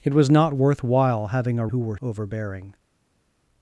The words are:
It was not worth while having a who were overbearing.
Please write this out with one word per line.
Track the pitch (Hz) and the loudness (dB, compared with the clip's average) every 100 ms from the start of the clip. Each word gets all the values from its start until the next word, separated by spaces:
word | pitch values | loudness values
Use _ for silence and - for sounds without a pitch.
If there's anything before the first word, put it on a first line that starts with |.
It | 147 | 2
was | 143 135 | 4 6
not | 151 160 | 4 4
worth | 139 139 143 | 2 0 0
while | 120 127 131 113 107 | 0 2 2 0 -2
having | 127 123 120 | -4 -2 -2
a | 113 | -2
who | 123 | -2
were | 113 104 | -4 -6
overbearing. | 127 104 104 110 104 95 95 _ _ _ _ _ _ _ _ _ | -8 -8 -8 -8 -8 -10 -14 _ _ _ _ _ _ _ _ _